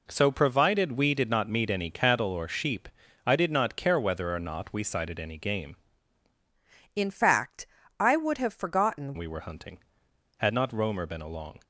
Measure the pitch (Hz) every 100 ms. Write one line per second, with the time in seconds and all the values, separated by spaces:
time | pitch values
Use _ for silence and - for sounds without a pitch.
0 | - - 143 135 143 127 160 202 175 123
1 | 143 139 113 113 107 113 113 95 85 -
2 | 127 120 104 90 82 - 151 113 - _
3 | - _ - 143 170 151 117 - 180 170
4 | 101 90 87 87 85 80 - 107 104 87
5 | 80 85 80 80 98 101 76 - _ _
6 | _ _ _ _ _ _ _ - _ -
7 | 196 - 208 117 123 - - _ _ _
8 | 220 311 311 285 247 - 180 190 214 -
9 | 139 135 82 80 87 78 - 87 _ _
10 | _ _ _ _ 107 120 127 110 110 98
11 | 82 82 78 80 78 -